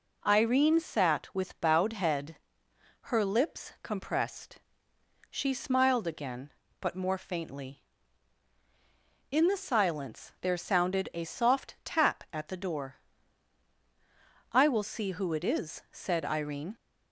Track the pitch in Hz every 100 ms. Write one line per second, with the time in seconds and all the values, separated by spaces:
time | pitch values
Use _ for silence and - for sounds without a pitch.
0 | _ _ - 208 226 254 302 320 - -
1 | 175 147 - 190 185 - 160 160 214 214
2 | 175 143 147 160 _ _ _ _ _ _
3 | - 226 196 214 320 - - - - 196
4 | - 151 117 - - - _ _ _ _
5 | _ _ _ - 269 262 - 262 262 247
6 | 170 - 139 123 139 _ _ _ 185 180
7 | 185 185 - 175 160 139 131 135 _ _
8 | _ _ _ _ _ _ _ _ _ _
9 | _ _ _ 294 339 392 - 226 185 156
10 | 135 - - _ 185 180 - 190 180 190
11 | 190 170 165 - 240 254 - - - -
12 | 240 - - 156 - 185 185 151 135 -
13 | _ _ _ _ _ _ _ _ _ _
14 | _ _ _ _ _ 247 294 233 202 -
15 | 202 170 185 156 180 302 156 - _ -
16 | - 170 - 156 147 143 156 226 _ _
17 | _